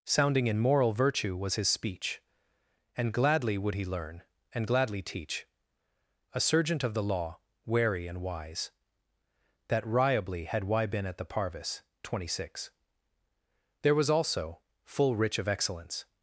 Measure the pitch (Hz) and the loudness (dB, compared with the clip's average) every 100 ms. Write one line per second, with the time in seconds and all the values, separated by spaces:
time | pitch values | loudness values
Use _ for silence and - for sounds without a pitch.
0 | - - 143 135 120 107 120 143 120 107 | 0 2 4 4 2 2 4 4 4 4
1 | 135 - 101 92 98 - 98 - 107 90 | 2 2 -4 -2 -2 0 0 -2 -4 -4
2 | - - _ _ _ _ _ _ _ - | -8 -8 _ _ _ _ _ _ _ -2
3 | 117 107 135 156 120 101 101 98 92 90 | 0 2 4 4 2 0 -2 -2 -2 -4
4 | 80 85 - _ _ 120 107 123 127 101 | -6 -12 -18 _ _ -6 0 2 2 -2
5 | - 92 78 - - _ _ _ _ _ | -6 -8 -8 -10 -10 _ _ _ _ _
6 | _ _ _ 127 - 160 156 160 120 107 | _ _ _ -2 2 2 2 0 0 0
7 | 101 92 82 80 _ _ - 117 117 92 | 0 0 -2 -8 _ _ 0 2 2 0
8 | 87 90 90 85 78 80 - _ _ _ | -4 -6 -6 -6 -8 -10 -10 _ _ _
9 | _ _ _ _ _ _ - 113 110 120 | _ _ _ _ _ _ -2 -2 2 2
10 | 135 123 95 90 80 110 95 110 110 101 | 4 2 0 -6 -2 -2 0 0 0 -2
11 | 95 - 92 - 95 80 - - _ _ | -4 -6 -6 -4 -4 -6 -10 -10 _ _
12 | - 107 85 - 85 - - _ _ _ | -8 -6 -4 -6 -8 -10 -16 _ _ _
13 | _ _ _ _ _ _ _ _ 147 147 | _ _ _ _ _ _ _ _ 4 4
14 | 147 156 160 - 80 82 _ _ _ - | 4 2 2 -4 -6 -10 _ _ _ 2
15 | 139 110 107 - 98 101 - 87 85 - | 2 4 0 0 -2 -2 -2 -6 -10 -14
16 | - _ | -14 _